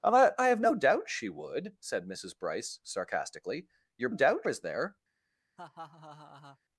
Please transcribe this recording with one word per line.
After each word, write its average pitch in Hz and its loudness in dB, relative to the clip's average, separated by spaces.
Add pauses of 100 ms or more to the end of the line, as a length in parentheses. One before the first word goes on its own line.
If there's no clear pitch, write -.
I 254 6
have 247 4
no 226 4
doubt 214 2
she - -6
would," 76 -8
said 92 -6
Missus 92 -12
Bryce, 87 -8
sarcastically. 95 -8 (300)
'Your 123 -2
doubt 180 2
is 147 -2
there." 95 -6 (1800)